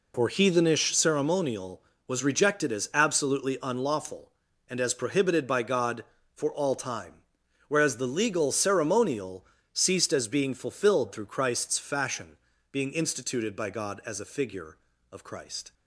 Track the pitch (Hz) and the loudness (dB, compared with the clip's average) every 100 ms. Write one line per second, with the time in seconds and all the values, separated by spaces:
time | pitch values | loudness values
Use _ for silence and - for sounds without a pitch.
0 | _ - 113 - 196 175 165 147 - - | _ 0 0 4 4 6 4 2 2 2
1 | 165 151 143 185 156 107 92 92 _ _ | 2 2 0 0 0 -4 -8 -14 _ _
2 | - 127 139 131 202 202 147 107 - 147 | -6 -2 0 4 2 2 -2 -2 0 2
3 | 151 - 143 139 135 131 135 123 135 151 | 4 2 0 0 -2 -4 -4 -2 0 -2
4 | - 87 - _ _ _ _ 123 123 - | -4 -14 -16 _ _ _ _ -2 -2 -2
5 | 120 175 185 165 127 127 117 127 120 117 | 0 2 2 2 2 -2 0 0 0 -4
6 | - _ _ - 151 - 139 123 131 113 | -12 _ _ -6 -6 -2 -2 -2 -4 -8
7 | 87 73 _ _ _ _ _ 147 147 113 | -10 -20 _ _ _ _ _ 4 4 2
8 | 127 147 233 175 143 120 190 196 151 214 | -2 0 0 2 0 2 2 4 4 4
9 | 220 110 92 92 _ _ _ - - 185 | 4 0 -6 -10 _ _ _ -2 2 2
10 | - 147 110 143 135 123 123 - 208 180 | 2 2 2 0 0 -4 -8 2 4 4
11 | 117 - 104 - 131 120 - - - 143 | 0 -6 -8 -2 0 0 -2 -4 -2 -4
12 | 131 - 85 76 _ _ _ 139 135 156 | -2 -6 -10 -20 _ _ _ -4 -2 -2
13 | 160 - 127 127 110 101 107 107 104 98 | -4 -4 -4 -4 -4 -4 -6 -6 -8 -8
14 | - 101 101 - 123 95 78 - _ _ | -10 -10 -8 -6 -6 -6 -14 -20 _ _
15 | _ 95 - 92 76 - - _ | _ -18 -14 -14 -12 -14 -14 _